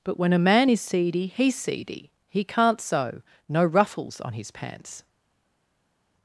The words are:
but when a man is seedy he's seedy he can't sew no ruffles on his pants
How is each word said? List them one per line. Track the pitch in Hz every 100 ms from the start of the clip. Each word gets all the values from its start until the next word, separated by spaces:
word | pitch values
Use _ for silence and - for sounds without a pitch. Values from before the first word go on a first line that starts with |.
but | - 180
when | 175
a | 180
man | 180 220 262
is | 226
seedy | - 185 175 175 185
he's | - 262 247
seedy | - - - - - _ _
he | 196
can't | 202 - 233 226
sew | - 156 123 110 _ _ -
no | 151
ruffles | 175 170 208 - 127 -
on | 120
his | 113 104
pants | - 123 - - - _ _ _ _ _ _ _ _ _ _ _ _